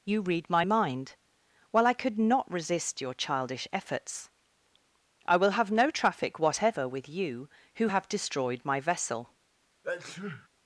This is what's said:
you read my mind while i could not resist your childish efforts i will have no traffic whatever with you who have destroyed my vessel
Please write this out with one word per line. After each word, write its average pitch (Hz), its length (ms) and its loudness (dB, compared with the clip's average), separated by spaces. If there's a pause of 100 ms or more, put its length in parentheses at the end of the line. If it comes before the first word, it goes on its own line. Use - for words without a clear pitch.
you 208 200 0
read 170 260 -2
my 170 160 4
mind 170 540 0 (540)
while 226 140 6
i 240 80 4
could 240 240 -2
not 226 320 2
resist 170 540 -4
your 127 140 -6
childish 131 580 -4
efforts - 560 -6 (960)
i 175 120 6
will 190 200 4
have 208 140 2
no 240 180 4
traffic - 480 0
whatever 156 500 2
with 131 220 -8
you 147 400 -6 (280)
who 226 100 2
have 196 240 0
destroyed 127 560 -4
my 139 160 0
vessel 135 480 -4 (1400)